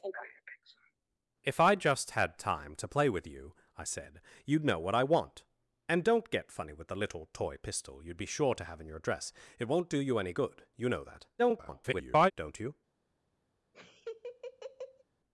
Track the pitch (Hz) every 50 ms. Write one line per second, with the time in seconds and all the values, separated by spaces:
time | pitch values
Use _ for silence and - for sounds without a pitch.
0 | 196 196 185 - - - - - _ - - _ _ - - _ _ _ _ _
1 | _ _ _ _ _ _ _ _ _ 139 - - 165 185 208 185 - 160 139 -
2 | - - - 113 98 85 - - - 104 87 76 71 76 - - - - - 139
3 | 147 139 101 85 - 80 69 67 67 73 - _ _ _ _ - - - - -
4 | 71 - 76 82 _ - - - _ - 143 160 151 135 98 80 82 95 104 120
5 | 131 139 170 151 87 73 _ - - _ _ _ _ _ _ _ _ - 165 180
6 | 165 226 233 226 226 - - 98 - - - - 87 78 73 76 82 - 95 98
7 | 104 - - 85 80 _ - - 107 85 71 - - 107 - - - - 67 67
8 | 78 85 87 87 101 - - - 151 131 110 - 90 80 82 78 78 78 78 80
9 | - 120 104 82 - - _ - - - - - 123 110 147 175 - - - 143
10 | 139 135 120 107 95 90 85 147 131 - - - - _ _ - 113 127 113 78
11 | 69 - - - - _ _ - 240 247 233 233 - - 71 - - - 110 92
12 | - - - 151 165 190 _ - 80 76 - - 104 131 156 _ _ _ _ _
13 | _ _ _ _ _ _ _ _ _ _ _ _ _ _ _ - - - - _
14 | _ 466 453 453 - 494 494 _ - 523 - _ - 539 - _ 494 - - _
15 | _ _ _ _ _ _